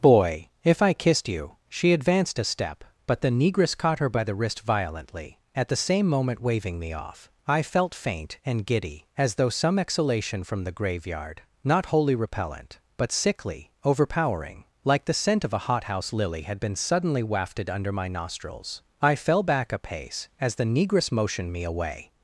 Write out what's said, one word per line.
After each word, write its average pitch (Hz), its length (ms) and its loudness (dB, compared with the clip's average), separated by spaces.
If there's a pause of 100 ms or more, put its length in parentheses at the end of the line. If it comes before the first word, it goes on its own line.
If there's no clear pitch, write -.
Boy, 90 480 8 (140)
if 165 180 4
I 196 120 4
kissed - 360 2
you" 80 280 -8 (120)
She 175 240 2
advanced 175 460 2
a 113 60 -2
step, - 420 -6 (200)
but 120 140 0
the 139 80 2
negress 160 480 2
caught 160 220 0
her 147 100 0
by 110 160 0
the 101 100 -4
wrist 107 280 -4
violently, 80 760 -4 (160)
at 127 140 -2
the 127 80 0
same 190 320 2
moment 131 320 0
waving 104 380 -2
me 82 160 -6
off. - 360 -12 (160)
I 151 160 2
felt 180 320 0
faint 82 520 -6
and 117 180 -2
giddy, 90 420 -2 (120)
as 139 160 0
though 127 160 2
some 175 280 0
exhalation 123 640 -2
from 98 220 -4
the 92 80 -6
graveyard 85 680 -6 (220)
not 165 220 2
wholly 151 280 4
repellent, 104 680 -6 (160)
but 123 160 -2
sickly, - 600 -2 (120)
overpowering, 131 800 0 (220)
like 139 180 2
the 160 100 -2
scent 208 300 0
of 104 80 -4
a 101 140 -4
hothouse 107 480 -2
lily 87 280 -2
had 98 180 -8
been 101 160 -2
suddenly 170 460 0
wafted 101 460 -2
under 98 240 -4
my 95 160 -4
nostrils. - 760 -10 (200)
I 147 140 4
fell 175 260 2
back 143 320 0
a 98 40 -4
pace - 520 -10 (100)
as 127 140 0
the 127 100 -2
negress 170 480 2
motioned 107 400 -2
me 87 100 -6
away. 85 500 -6 (120)